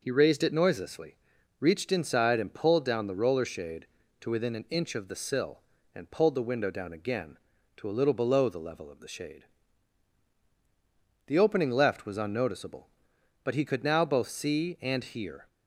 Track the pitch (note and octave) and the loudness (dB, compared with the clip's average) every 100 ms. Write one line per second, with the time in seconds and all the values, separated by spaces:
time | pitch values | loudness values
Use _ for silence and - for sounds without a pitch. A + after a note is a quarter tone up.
0 | C3 B2 D#3 D3 D#3+ D3+ F#3 A#2 E2+ - | 0 6 6 6 2 4 2 2 -6 -12
1 | D#2 _ _ _ _ _ D3 - - F#3 | -16 _ _ _ _ _ 2 2 0 -2
2 | D3 B2+ A#2 A#2+ G2 - D#3+ E3 B2+ A2+ | 2 4 4 2 0 2 4 4 2 -2
3 | G2+ F#2 A#2+ C3+ A#2+ - E2 D#2+ - _ | -2 0 2 2 -2 -6 -8 -10 -14 _
4 | _ _ A#2 A2+ A#2+ A2+ - E3+ E3 A#2+ | _ _ -4 -2 -2 -6 -4 -4 -2 -6
5 | F#2+ F#2+ - C3+ D#2+ - _ _ _ - | -8 -10 -4 -4 -4 -10 _ _ _ -16
6 | E2+ - D#3+ C3+ A#2 B2 G2 G2 F2 E2 | -16 0 2 2 -4 -2 -2 -4 -8 -8
7 | E2 A#2 D#2+ - _ _ _ - G#2+ G#2+ | -6 -6 -8 -18 _ _ _ -12 -6 0
8 | C#3+ A#2 A#2+ C3+ B2+ F2 E2 D#2+ D2 C#2+ | 0 2 2 2 2 -2 -10 -12 -16 -18
9 | - - D#2+ C#2+ _ _ _ _ _ _ | -16 -14 -14 -14 _ _ _ _ _ _
10 | _ _ _ _ _ _ _ _ _ _ | _ _ _ _ _ _ _ _ _ _
11 | _ _ - D3 G#3 G3+ C#3+ B2 C#3 - | _ _ -2 2 4 4 2 4 4 2
12 | G#2+ G2+ G#2 G#2+ B2+ F#2 F2+ - - _ | -8 -4 -4 -2 -2 -4 -12 -14 -18 _
13 | _ _ _ _ - B2 C#3+ B2+ C#3+ D#3 | _ _ _ _ -4 -4 -2 -2 2 2
14 | D#3+ C#3 A2+ - D3 D3+ E3+ - B2+ C3 | 4 2 0 -4 -2 -2 -2 -6 -4 -4
15 | - A#2 F#2 C#2 - _ | -4 -8 -8 -10 -20 _